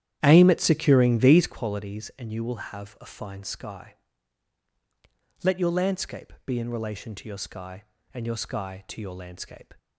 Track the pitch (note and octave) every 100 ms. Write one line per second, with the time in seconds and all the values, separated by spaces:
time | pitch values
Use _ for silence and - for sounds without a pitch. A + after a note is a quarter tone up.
0 | _ _ C#3+ E3 F3+ - - D3 - C3+
1 | B2 A#2 C3 E3+ - - A2+ G2+ G2+ G#2
2 | - - A2+ A2+ A#2 A2 - G2+ G2+ _
3 | - - G2+ G2 G2 - A2 F#2+ - _
4 | _ _ _ _ _ _ _ _ _ _
5 | _ _ _ _ F3 F3 F3 F3 F#3+ F#3
6 | - G2+ - - - B2 A#2 A#2 A2 G#2+
7 | A#2 G#2 A2 G2 - G2 F#2 F#2+ _ _
8 | _ B2 A#2 A2+ - A2+ F#2+ F#2+ - -
9 | G2+ F#2 F2+ F2+ - - - - _